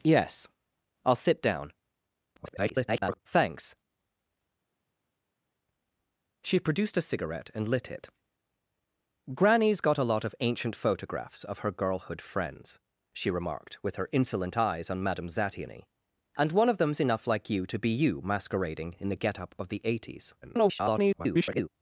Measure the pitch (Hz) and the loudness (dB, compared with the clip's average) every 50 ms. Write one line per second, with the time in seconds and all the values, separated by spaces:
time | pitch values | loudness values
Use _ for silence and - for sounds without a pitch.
0 | - 156 160 127 87 - - - - - _ _ _ _ _ _ _ _ _ _ | 6 6 6 6 4 2 -4 -6 -6 -8 _ _ _ _ _ _ _ _ _ _
1 | _ 127 123 - - 175 160 - - 117 92 73 71 76 - _ _ _ _ _ | _ 2 2 4 4 2 2 2 2 0 0 0 -6 -10 -14 _ _ _ _ _
2 | _ _ _ _ _ _ _ _ - - - - 98 107 - 135 123 - 110 107 | _ _ _ _ _ _ _ _ -18 -14 -4 -2 -2 0 0 0 0 0 -2 0
3 | 98 92 - _ _ - - 175 135 92 73 67 - - - _ _ _ _ _ | 0 -4 -4 _ _ 0 2 2 2 2 -2 -8 -10 -12 -12 _ _ _ _ _
4 | _ _ _ _ _ _ _ _ _ _ _ _ _ _ _ _ _ _ _ _ | _ _ _ _ _ _ _ _ _ _ _ _ _ _ _ _ _ _ _ _
5 | _ _ _ _ _ _ _ _ _ _ _ _ _ _ _ _ _ _ _ _ | _ _ _ _ _ _ _ _ _ _ _ _ _ _ _ _ _ _ _ _
6 | _ _ _ _ _ _ _ _ - - - 180 175 - 151 180 214 208 - 175 | _ _ _ _ _ _ _ _ -2 2 2 2 2 2 0 2 0 0 0 -2
7 | 156 - - 101 - 78 82 73 - - - 107 107 110 127 123 - - - - | -2 -2 -4 -4 -2 -4 -4 -6 -8 -8 -6 -4 0 0 0 0 -2 -6 -12 -12
8 | - - _ _ _ _ _ _ _ _ _ _ _ _ _ _ _ _ _ _ | -12 -16 _ _ _ _ _ _ _ _ _ _ _ _ _ _ _ _ _ _
9 | _ _ _ _ _ - 131 - 180 208 226 233 220 214 208 170 - 151 151 143 | _ _ _ _ _ -12 0 4 6 6 6 6 6 4 4 4 2 2 2 2
10 | 131 117 110 107 113 107 - _ 127 117 120 - - 117 104 - - 117 95 - | 2 2 2 0 0 -4 -4 _ 0 0 0 0 -4 -4 -4 0 0 0 0 0
11 | - - - 67 60 - - - - - 101 - - 104 92 - 98 95 95 92 | -4 -6 -6 -6 -8 -8 -12 -12 -8 -8 -8 -2 -4 -4 -2 0 -2 0 0 -2
12 | - - 85 - - - - 98 87 71 - - - - - - _ _ _ _ | -4 -8 -10 -10 -10 -6 -4 -2 -2 -2 -6 -12 -14 -16 -16 -16 _ _ _ _
13 | _ _ _ - - 104 90 87 87 85 76 - - - - - - 101 - - | _ _ _ -2 -2 0 0 0 -2 -2 -4 -6 -10 -14 -16 -6 -6 -6 -4 -4
14 | 95 - - 135 131 - - 98 92 90 - 113 117 104 85 82 87 - 95 92 | -6 0 2 2 2 2 0 -2 -2 -2 0 0 0 0 0 -2 -4 -4 -4 -2
15 | 95 98 90 87 82 87 80 113 104 98 - - 73 62 55 - - _ _ _ | 0 -2 -2 -2 -6 -6 -2 -2 -2 -2 -4 -6 -10 -12 -12 -18 -20 _ _ _
16 | _ _ _ _ _ _ _ - 147 156 160 196 233 247 226 180 170 147 151 - | _ _ _ _ _ _ _ 0 0 2 4 4 4 4 4 2 2 0 2 2
17 | 151 127 113 110 - 120 110 104 _ - 110 95 92 - - 104 - 117 113 127 | 2 2 2 0 2 0 0 0 _ 0 0 0 0 -2 -4 -2 0 0 2 2
18 | 160 135 85 69 73 95 101 98 - - - 98 92 80 78 76 80 85 87 _ | 2 2 2 0 -2 -2 -2 -2 -2 -2 -2 -2 -2 -2 -4 -6 -8 -10 -8 _
19 | 95 98 98 - - 107 98 - 90 - - - 95 92 107 101 - 113 120 113 | -4 -4 -2 0 -2 -2 -2 -2 -10 -12 -10 -12 -8 -6 -6 -4 -2 -2 -2 -2
20 | - - - - - - - _ - 120 - 233 220 196 - - 101 - 110 208 | -6 -12 -14 -12 -14 -14 -14 _ -20 -6 0 2 2 2 2 2 0 0 2 4
21 | 202 202 196 - - 120 - 170 - - - - 92 - _ _ | 4 2 2 2 -2 0 2 2 0 2 -2 -2 -4 -4 _ _